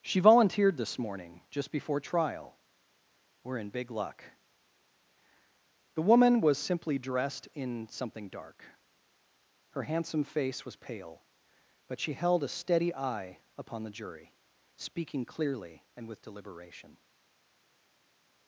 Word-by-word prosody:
"She 190 - +1
volunteered 205 -3 +8
this 115 -4 -3
morning, 95 -7 -7
just 140 0 -4
before 145 -1 -2
trial. 160 +1 -2 0.9
We're 130 0 -5
in 105 -2 -8
big 125 +3 -6
luck." 110 -3 -6 1.7
The 160 - -2
woman 240 +5 +8
was 150 -3 +5
simply 165 -4 -1
dressed 130 +1 -3
in 125 -6 -6
something 110 -3 -8
dark. - - -14 1.0
Her - - -5
handsome 160 -1 -1
face 140 -3 -3
was - - -11
pale, - - -12 0.6
but - - -8
she 150 - -2
held 175 +2 +2
a - - -1
steady 175 -1 +1
eye 110 -9 -5 0.2
upon 115 -1 -9
the 110 - -8
jury, 105 +1 -13 0.4
speaking 150 -6 -6
clearly 120 - -5
and 120 -2 -12
with 110 -2 -13
deliberation. 95 -5 -15
135 Hz, 125 wpm, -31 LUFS, 110-165 Hz, 1.7 s, volunteered